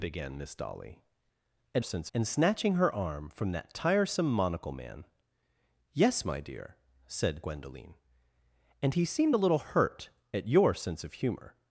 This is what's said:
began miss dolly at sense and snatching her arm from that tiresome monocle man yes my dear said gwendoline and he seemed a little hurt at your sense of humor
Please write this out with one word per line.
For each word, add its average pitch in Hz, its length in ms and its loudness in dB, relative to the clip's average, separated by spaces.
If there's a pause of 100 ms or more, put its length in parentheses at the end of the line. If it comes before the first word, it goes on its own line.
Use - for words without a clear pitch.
began 73 360 -6
miss 69 180 -10
dolly 50 480 -10 (680)
at 127 120 0
sense - 320 -6
and 113 140 2
snatching 196 480 2
her 180 180 4
arm 147 360 -4
from 98 220 -4
that - 220 -6
tiresome 180 580 0
monocle 90 420 0
man 62 320 -12 (880)
yes 220 320 2
my 73 160 -2
dear - 360 -12 (300)
said 80 340 -2
gwendoline 69 540 -10 (880)
and 139 100 2
he 175 120 2
seemed 302 300 2
a 233 40 4
little 180 220 4
hurt - 520 0 (220)
at 95 140 -2
your 135 280 6
sense - 300 -6
of 78 100 -12
humor - 420 -4 (140)